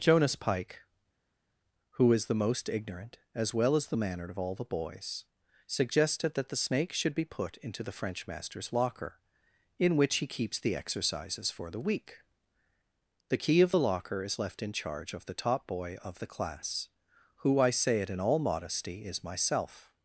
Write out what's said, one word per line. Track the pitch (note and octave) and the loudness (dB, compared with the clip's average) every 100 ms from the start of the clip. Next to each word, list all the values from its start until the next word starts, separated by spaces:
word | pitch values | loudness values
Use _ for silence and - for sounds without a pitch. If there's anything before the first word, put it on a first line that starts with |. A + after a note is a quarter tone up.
Jonas | - E3 C#3+ | 8 8 6
Pike, | - - F#2 F2+ - _ _ _ _ _ _ _ _ _ _ _ | 2 -2 -2 -4 -14 _ _ _ _ _ _ _ _ _ _ _
who | - B2 | 4 6
is | A2+ - | 6 2
the | |
most | A2 G#2+ B2 - | 0 2 0 -2
ignorant | G#2+ G#2+ F2+ A2 - _ | -4 -4 -10 -12 -16 _
as | A#2+ A2+ | -4 -2
well | A2+ B2 | 2 4
as | D3+ - | 2 0
the | |
mannered | B2 G#2 F2 F2 | -2 0 -4 -6
of | F#2+ | -4
all | F#2 | -4
the | F#2+ A#2+ | -4 -4
boys, | E2+ D#2+ G2 - - - _ _ _ | -4 -4 -8 -10 -12 -14 _ _ _
suggested | - - B2+ D3+ D#3 - D#3 | -10 -2 2 4 2 2 -2
that | - B2+ | -2 -4
the | C3 | -4
snake | - C3 F3 | 0 0 0
should | - E3 | -2 -2
be | D3+ D#3+ | -2 -4
put | - F2+ - | -4 -6 -6
into | A#2+ - | -10 -8
the | G#2 | -8
French | - G2+ F2+ - | -4 -6 -6 -8
master's | D#2+ - - - | -10 -10 -10 -2
locker, | A#2 B2 - - _ _ _ _ _ _ _ | 0 0 -2 -10 _ _ _ _ _ _ _
in | F3+ | 4
which | D#3 C#3 - | 6 4 2
he | C#3+ | -4
keeps | - A2+ - | -4 -4 -2
the | A#2 | -2
exercises | D#2+ - G#2 - D2+ E2 - - | -2 -4 -4 -2 -4 -8 -6 -6
for | - E2+ | -6 -8
the | F#2+ | -4
week. | D#3+ G#3 - - _ _ _ _ _ _ _ _ _ _ _ | -2 -4 -6 -20 _ _ _ _ _ _ _ _ _ _ _
The | B2+ | 0
key | - E3 | 4 6
of | F3+ | 6
the | F#3 | 6
locker | B2 F2+ - G2 | 4 2 -2 -4
is | G2 - | -2 -2
left | G2+ - | -4 -4
in | G#2 | -6
charge | G#2 - D2+ E2+ | -4 -4 -6 -8
of | F2 - | -10 -10
the | |
top | F#2 A#2+ C3 - | -4 0 -2 -2
boy | F2+ F2 F#2 | -6 -4 -8
of | G2+ - | -12 -10
the | - | -12
class, | - F2 D2+ - - - _ _ _ _ | -6 -6 -6 -8 -8 -10 _ _ _ _
who, | _ C#3 C3+ | _ 2 4
I | B2+ | 4
say | - - A2 | 4 2 2
it | F#2+ | 0
in | F#2 | 0
all | G2 D#3 | 2 2
modesty, | C3 D#2+ E2+ - - F2+ | 2 -2 -4 -8 -8 -8
is | G#2 E2+ | -8 -8
myself. | F2 F2+ - C#3 D#2+ - - _ | -8 -4 -2 -2 -4 -12 -20 _